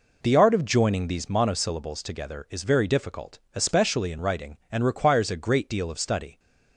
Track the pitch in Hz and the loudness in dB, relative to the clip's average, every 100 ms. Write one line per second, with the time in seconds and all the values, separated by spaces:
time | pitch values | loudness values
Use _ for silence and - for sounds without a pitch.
0 | _ _ 120 139 214 220 123 120 110 95 | _ _ 2 6 6 4 2 4 4 2
1 | 87 87 - 101 113 90 - 82 76 73 | -2 -4 -2 0 0 0 -4 -6 -8 -10
2 | - 80 71 73 - 92 92 139 101 135 | -10 -10 -10 -12 -12 -10 0 2 2 0
3 | - - - - _ - - 170 214 131 | -2 -12 -14 -20 _ -6 0 2 2 0
4 | 92 80 92 87 73 73 _ 113 123 - | -4 -4 -4 -4 -8 -16 _ -2 0 2
5 | 151 131 107 87 107 135 - 104 85 82 | 2 4 0 -4 0 0 0 -4 -4 -6
6 | - 101 78 _ _ _ _ | -4 -4 -4 _ _ _ _